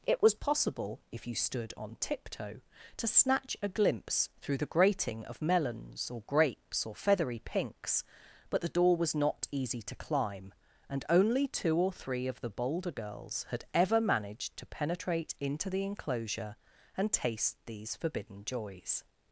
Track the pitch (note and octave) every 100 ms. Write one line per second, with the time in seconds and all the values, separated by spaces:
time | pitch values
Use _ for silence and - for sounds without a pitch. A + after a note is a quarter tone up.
0 | - E3+ A3 - - D4 - B2+ G#2 A2+
1 | _ A#2 B2 A2+ - B2+ A2+ - G#2+ A2
2 | - - - - G#2 B2+ _ - - -
3 | A3+ - C4 C4 - - G3+ F#3+ G3 A#2
4 | - - - _ - C#3 C#3+ D#3+ G3 G3+
5 | - A2+ - C3 D3+ F3+ C3+ A2+ A#2 A2+
6 | - A#2+ - C#3+ D3+ - _ - - G#2
7 | - G3 C3+ A#2+ - G3+ B2+ - - -
8 | - - - - - E3+ E3 F3 F3+ E3+
9 | E3 D3+ D3 - - C#3 B2+ A#2+ - -
10 | - D3 A2 G2 F#2+ - _ _ - C3+
11 | - F3 G#3+ B3+ C#4 - D#3+ D#3+ F#3 F#3
12 | - B2+ B2+ B2 A#2+ G#2 B2+ E3 F3 A#2
13 | G#2+ A2 A2 - - A#2+ - E3 F#3 A3+
14 | A3 A#2 G#2 A2 - - - - D3+ F3
15 | - E3 D#3+ - C#3 D3 F#3+ F#3+ G3 G#3
16 | - A#2+ A2+ - G#2+ G#2 _ _ _ -
17 | G#3 - B2 A2+ - - - A2 G#2+ -
18 | E3 A#2+ G2+ G2+ G#2 B2+ G#2 F#2 - -
19 | _ _ _